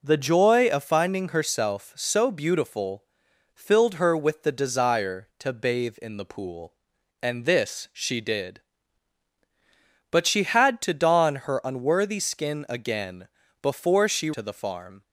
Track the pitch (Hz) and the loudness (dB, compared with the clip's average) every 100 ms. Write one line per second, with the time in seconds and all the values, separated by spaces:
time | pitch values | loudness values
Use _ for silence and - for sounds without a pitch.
0 | 143 156 135 170 208 240 240 143 - 160 | 2 0 4 6 6 6 4 0 2 2
1 | 175 190 180 165 151 - 107 101 - - | 2 -2 -2 -2 -2 -2 -2 -2 -10 -10
2 | - 208 254 170 156 175 123 110 98 98 | -2 0 0 -2 -2 0 -2 -4 -6 -8
3 | _ _ _ _ _ _ - 208 233 170 | _ _ _ _ _ _ 2 4 4 2
4 | 175 165 147 151 156 127 135 123 123 117 | 0 2 0 0 -4 -2 -2 0 2 2
5 | 98 92 95 _ 135 120 127 123 120 110 | -2 -6 -12 _ -8 -4 -2 -2 -4 -8
6 | 113 104 95 - 92 85 82 _ _ _ | -12 -12 -12 -10 -10 -10 -16 _ _ _
7 | _ _ 123 120 120 175 104 - - - | _ _ -6 -2 2 2 0 -8 -16 -8
8 | - 120 110 107 92 98 _ _ _ _ | -4 -4 -2 -4 -6 -14 _ _ _ _
9 | _ _ _ _ _ _ _ _ _ _ | _ _ _ _ _ _ _ _ _ _
10 | _ 165 - 208 185 233 269 233 - 151 | _ 0 2 0 2 4 4 2 -6 0
11 | 165 170 160 139 - 131 131 131 127 175 | 4 4 4 0 -4 -4 -4 -2 0 0
12 | 202 190 - - 147 151 147 123 120 107 | 0 -4 -6 -4 -6 -6 -6 -8 -4 -4
13 | 95 92 92 _ _ _ 139 - 175 190 | -4 -10 -20 _ _ _ -2 0 2 2
14 | 208 - 156 147 104 - 104 90 90 98 | 2 0 -4 -6 -8 -8 -8 -8 -12 -20
15 | _ | _